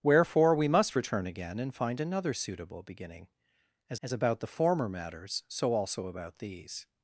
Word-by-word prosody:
Wherefore, 160 +2 +7
we 150 -1 +2
must 175 0 +4
return 115 -7 -1
again 90 +3 -8
and 130 +1 -5
find 120 +2 -3
another 170 -1 -2
suitable - - -7
beginning, 85 -2 -15 0.6
as - - -7
as 130 -1 -7
about 120 -2 +1
the - - -7
former 165 -6 +2
matters, 90 +1 -7
so 125 -3 -1
also 95 -3 -2
about 90 -2 -11
these. 95 -7 -11
120 Hz, 170 wpm, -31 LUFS, 90-150 Hz, 0.6 s, Wherefore